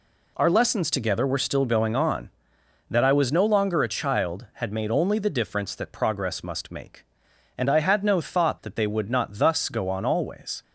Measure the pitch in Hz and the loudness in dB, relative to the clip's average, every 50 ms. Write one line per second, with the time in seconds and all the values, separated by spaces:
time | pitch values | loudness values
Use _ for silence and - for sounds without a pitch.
0 | _ _ _ _ _ _ _ - 143 170 170 214 240 233 - 208 165 - - 135 | _ _ _ _ _ _ _ 0 2 4 4 4 4 2 0 -2 -2 -2 -2 -2
1 | 107 110 98 95 131 135 131 135 - - - 135 139 117 117 110 110 110 110 127 | 0 0 0 2 2 0 0 -2 -2 0 2 0 2 4 2 2 2 2 0 0
2 | 156 156 101 64 62 - _ _ _ _ _ _ _ _ _ _ _ _ - 117 | 0 0 -2 -4 -6 -12 _ _ _ _ _ _ _ _ _ _ _ _ 0 2
3 | 123 135 143 143 143 120 139 170 202 220 214 196 202 196 175 160 127 107 - - | 4 4 4 4 2 2 2 2 2 4 4 2 2 2 2 0 0 0 -2 -4
4 | - 143 127 107 95 87 85 98 - - _ - 120 104 104 110 110 104 113 139 | -2 0 0 0 0 0 -4 -6 -10 -16 _ -6 -6 -4 -2 -2 0 2 2 2
5 | 175 196 208 220 185 175 147 127 107 - - 104 101 - - - 95 - - - | 2 2 0 0 -2 -2 0 -2 -4 -2 -2 -4 -4 -4 -6 -8 -10 -10 -4 -2
6 | 123 110 107 98 95 90 - - - 90 82 - - - 85 76 - - - - | 0 0 0 0 -4 -4 -4 -6 -8 -8 -8 -8 -8 -10 -10 -10 -12 -12 -20 -20
7 | _ _ _ _ _ _ _ _ _ _ _ - 123 131 139 156 151 180 202 208 | _ _ _ _ _ _ _ _ _ _ _ -2 0 2 2 2 4 2 0 2
8 | 190 208 202 175 151 - - 180 170 151 - _ - 107 - - 110 104 107 110 | 2 0 0 0 -2 -2 0 0 0 0 -2 _ -10 -8 -4 -2 -2 0 0 -2
9 | 104 101 123 127 110 - 101 101 135 160 156 - - - 123 113 95 92 95 95 | -2 0 0 -2 -2 -2 -2 0 0 2 2 0 -6 -4 -4 -4 -2 -2 -2 -2
10 | 104 123 156 180 143 82 50 - - - - - _ _ | -2 -2 -2 -2 -2 -4 -8 -12 -12 -12 -12 -12 _ _